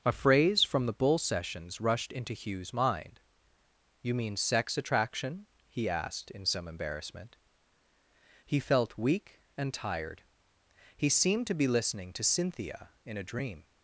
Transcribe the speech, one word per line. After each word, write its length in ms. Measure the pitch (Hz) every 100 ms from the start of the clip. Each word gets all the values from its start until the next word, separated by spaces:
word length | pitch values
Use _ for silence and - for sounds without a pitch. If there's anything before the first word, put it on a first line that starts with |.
A 80 | 123
phrase 520 | - 139 135 165 208
from 240 | - 135 120
the 100 | 104
bull 220 | 131 165
sessions 600 | - 92 90 87 87 -
rushed 320 | 113 117 -
into 220 | 131 120
Hugh's 400 | 110 110 95 90
mind. 480 | 120 127 85 - - _ _ _ _ _ _ _ _
"You 140 | 120
mean 240 | 123 110 101
sex 400 | - 117 - -
attraction?" 680 | - 123 113 - 135 180 208 _ _
he 220 | - 107
asked 400 | 85 - - -
in 160 | - 95
some 220 | 92 85
embarrassment. 680 | 82 78 76 - 87 110 _ _ _ _ _ _ _ _ _ _ - -
He 140 | 147
felt 360 | - 131 117 -
weak 460 | 117 190 - - _ -
and 160 | 139
tired. 480 | - 107 85 80 80 _ _ _ _ _ _ - -
He 140 | 147
seemed 360 | - 180 214 240
to 120 | 170
be 80 | 135
listening 460 | 120 - 104 92
to 100 | -
Cynthia 680 | 113 - 180 - 95 - - _
in 140 | - 104
a 60 |
dream. 420 | 98 120 135 80 - _